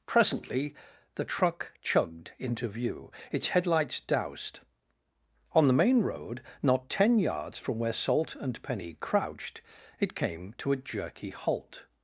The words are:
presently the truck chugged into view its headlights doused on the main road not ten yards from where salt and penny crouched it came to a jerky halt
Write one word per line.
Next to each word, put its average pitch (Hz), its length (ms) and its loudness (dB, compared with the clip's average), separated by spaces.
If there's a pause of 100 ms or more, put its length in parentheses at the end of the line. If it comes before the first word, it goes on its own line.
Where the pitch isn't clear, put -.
presently 143 680 2 (420)
the 139 100 -2
truck - 560 -2
chugged 82 580 0
into 120 280 -2
view 101 440 -4 (200)
its - 180 -2
headlights 165 500 0
doused - 640 -4 (920)
on 156 140 6
the 127 140 6
main 240 200 6
road 98 400 -4 (220)
not 131 260 2
ten 226 300 4
yards 85 400 -2
from 113 180 -4
where 117 160 0
salt 143 420 0
and 143 280 -4
penny 87 320 -6
crouched - 680 -2 (380)
it - 160 -2
came 92 420 -4
to 139 140 -2
a 135 80 2
jerky 95 520 -6
halt - 540 -4 (180)